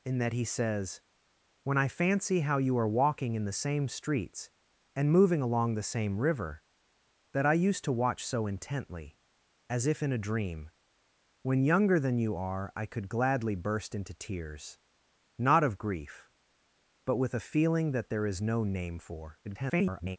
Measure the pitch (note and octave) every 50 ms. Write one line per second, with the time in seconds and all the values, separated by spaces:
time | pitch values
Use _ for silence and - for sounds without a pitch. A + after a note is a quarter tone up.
0 | _ C3 C3 B2 A#2+ A#2 A#2 B2 A#2+ - - - A#2 A2+ G#2+ G#2 F#2+ F2+ - -
1 | _ _ _ _ _ _ _ _ _ _ _ _ _ C#3 C#3 C#3 C3+ C3 - -
2 | F3 F#3 G3 G3 - - F#3+ F3 D3 D3 D3 C#3 C3+ C3 B2+ A#2+ A2+ G#2+ G#2+ A#2+
3 | C3+ D3+ C#3+ - C#3 A#2 A2+ A2 G#2 G2 G2 - - C#3+ C#3+ D3 C#3+ B2 - -
4 | - D3+ D3+ A#2+ F2+ - - - - - _ _ _ _ _ _ _ _ _ C#3
5 | C#3+ D3 D#3+ F3+ G3+ F3+ F3 D3+ C3 A#2 A#2 A#2 A#2 A#2 A2+ G#2+ G2+ - - A#2+
6 | G#2+ G2+ G2 G2+ B2 D#3 D#3+ A#2+ F#2 D#2 D2+ - _ _ _ _ _ _ _ _
7 | _ _ _ _ _ _ - C3+ C#3 D3 D#3 E3+ F3+ G3 F#3+ - - D#3 C3 A#2
8 | B2 B2 G#2+ - - - - A#2 A2 G2+ G2 F#2 - - C#3 C#3 - - F2+ E2
9 | D2+ D2+ - _ _ _ _ _ _ _ _ _ _ - A#2+ B2 A#2 D3 D3+ -
10 | D3+ C#3 C3 A#2 G2 G#2 A2 A2+ G#2 F2+ E2 D#2+ D2+ D2+ _ _ _ _ _ _
11 | _ _ _ _ _ _ _ _ _ C3 C3 C3 C3+ D3 E3 F#3+ G#3 G3 F#3 E3
12 | C3+ C3 B2 A#2+ A2+ A2 G2 E2 F#2 F#2 F#2+ F#2+ G2 - - - A2 - - A#2+
13 | G2 F#2+ - A2+ B2+ C3 C3+ B2+ A2+ A2 G2+ F2+ F2 G#2 G#2+ G#2+ - - - G#2
14 | F#2 - - _ - - G2 F2 D#2+ D2+ D2+ D2 - - - _ _ _ _ _
15 | _ _ _ _ _ _ _ - A#2+ C3 D3+ E3 D#3 C3 G2+ - - G#2+ F#2+ D#2+
16 | D2 C#2+ - - - _ _ _ _ _ _ _ _ _ _ _ _ _ _ _
17 | _ - B2+ A2+ C3 A#2+ - A2+ - - - D3+ D#3 E3 E3 E3 D#3+ D#3 C3 B2
18 | G#2+ _ A2+ G#2+ G#2+ G#2 F#2+ F2 G#2+ A2+ A2+ A#2 A2 G2+ F#2+ F#2 F2+ F2 E2+ E2
19 | - - E2 D#2 D#2+ D#2 - _ _ G#2 G2 - C3+ C3+ F3 F3 G3 F3+ F#2+ -
20 | E2+ F#2+ F#2